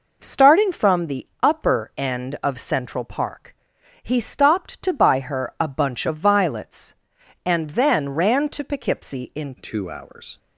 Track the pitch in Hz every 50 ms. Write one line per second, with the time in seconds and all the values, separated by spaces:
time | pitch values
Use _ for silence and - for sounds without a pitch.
0 | _ _ _ _ - - - - 269 277 311 370 440 403 - - - 202 185 175
1 | 170 151 139 131 - _ _ _ - 277 320 - - 180 135 113 107 - _ -
2 | 139 131 127 123 123 131 143 - - 143 131 123 - - 151 135 123 120 - 131
3 | 117 - - - 127 107 - - _ - _ _ _ _ _ _ _ _ _ _
4 | _ - 254 247 - - - - 285 285 330 381 _ - - _ - 370 320 -
5 | 202 156 135 135 131 127 147 131 131 - _ _ 160 147 135 - 147 135 123 -
6 | - - 156 151 170 208 202 202 190 156 120 110 - _ - - - - - _
7 | _ _ _ _ _ - - _ _ 180 175 165 160 151 147 214 269 302 226 160
8 | 139 143 135 151 175 208 247 277 302 294 - - 277 _ 294 277 - - 156 -
9 | - - - 127 127 - _ 151 147 139 131 _ - - - 107 95 85 76 71
10 | 69 - - - - - - _ _ _ _